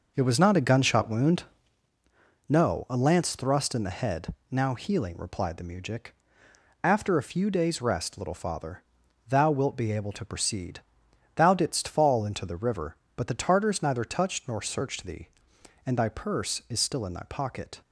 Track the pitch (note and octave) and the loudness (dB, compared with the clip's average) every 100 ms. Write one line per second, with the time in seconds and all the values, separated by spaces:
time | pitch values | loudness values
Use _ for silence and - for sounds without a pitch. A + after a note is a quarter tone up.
0 | _ - B2+ A#2+ G3 F#3 B2+ C3 C3 A#2 | _ 0 2 6 6 6 6 4 6 2
1 | A2 A2 C#3+ F3 - _ _ _ _ _ | 2 2 4 2 -2 _ _ _ _ _
2 | _ _ _ _ - D3+ C#3+ E2 - B2+ | _ _ _ _ 2 4 4 0 -2 2
3 | C3+ F3 D3 - B2+ C#3 - A#2+ F#2+ - | 4 4 2 -4 0 0 0 -2 -4 -2
4 | A#2+ E2 - - _ C3 C3+ B2 - G3 | -2 -2 -6 -12 _ -2 -2 -4 -2 -2
5 | F#2 E2+ F2 - F#2 E2+ F2 F2+ F2+ A2+ | -2 -8 -10 -4 -4 -4 -10 -10 -8 -10
6 | - _ _ _ - _ _ _ E3 G#3 | -10 _ _ _ -20 _ _ _ 2 2
7 | - E3 - E3+ G#3 F#3+ E3 D#3+ A#2+ F2+ | 2 0 0 -2 0 0 0 0 0 0
8 | - - D2+ - F#2 D#2 D#2+ F2+ _ _ | -4 -8 -8 -6 -6 -6 -8 -12 _ _
9 | _ _ - C3+ D#3 C#3 C#3 A#2+ A2 G#2+ | _ _ 0 4 4 2 0 0 -2 -2
10 | G#2 - - F2+ - G2+ F2 - _ _ | -4 -10 -10 -4 -4 -4 -8 -14 _ _
11 | _ _ _ - E3+ F#3 E3 - - - | _ _ _ 4 4 6 0 -2 -2 2
12 | D3+ B2 G#2 G2+ E2+ F2 A#2+ G2 D2+ - | 4 4 0 -4 -6 -2 -2 -2 -6 -10
13 | _ - A#2+ B2 - F#3+ G#3+ F#3+ D3 A#2+ | _ -8 -6 -2 2 4 4 0 -2 -2
14 | A2 - F#3+ - - A2 - - C3+ - | -2 -2 -2 -4 -6 -6 -4 -4 -4 -8
15 | F2+ D#2 - _ _ _ - _ - B2 | -10 -12 -14 _ _ _ -20 _ -4 0
16 | A2+ - G#3 D#3+ G2 - _ A2+ - - | 0 -2 -4 -4 -4 -8 _ -4 -2 -2
17 | F#2 F2 - - C3+ - - - _ | -4 -8 -8 -6 -6 -6 -14 -16 _